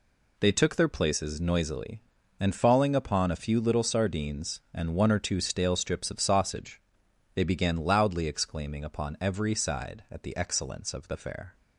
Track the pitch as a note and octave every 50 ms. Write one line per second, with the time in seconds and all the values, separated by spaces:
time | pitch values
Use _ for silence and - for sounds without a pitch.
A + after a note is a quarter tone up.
0 | _ _ _ _ _ _ _ _ - G#2 G2 - D#3+ D#3+ - - E3+ D3 - -
1 | F2+ D#2 D2 - D2+ D2+ D2+ D2+ F2 E2+ F2 F2 E2 D2+ D#2 B1+ A1 - - A2
2 | _ _ _ _ _ _ _ _ G2 G2 F2+ - - A#2+ B2 C3 C#3 C#3+ C#3 C3+
3 | - - G2+ F#2+ F#2 F2+ E2 - - - A2 A#2 A2+ A#2 A2+ A#2 A2+ - - A2+
4 | A2+ G2 E2 D#2 D2 D2 C#2+ C#2+ D#2+ - - - _ _ - - E2+ E2 E2 F2+
5 | G#2+ A2 G#2+ G2+ - - G2+ F2+ - - - - F2+ F2+ F2+ F2+ - - F2+ E2
6 | - - - - - - G2 G2 F#2 - - - - - - - _ _ _ _
7 | _ _ _ _ _ _ _ F#2+ F#2 E2 F#2 D#2+ F#2 F2 E2 E2 D2+ E2+ G2 G#2
8 | G#2+ G#2 E2+ E2+ E2 D2+ C#2+ - - - - D#2+ D2 C#2+ D2 D2 D2+ D#2 - -
9 | D2+ D2 D#2 - F2+ G2 F#2 G2 G#2+ G#2+ G#2+ - - - D2+ B1+ A#1+ - G1+ -
10 | - _ - - - D2 - - F2 - - - C#2+ C2 - - - - - C2+
11 | - - D#2 - - - - - - F2+ _ _ _ _ _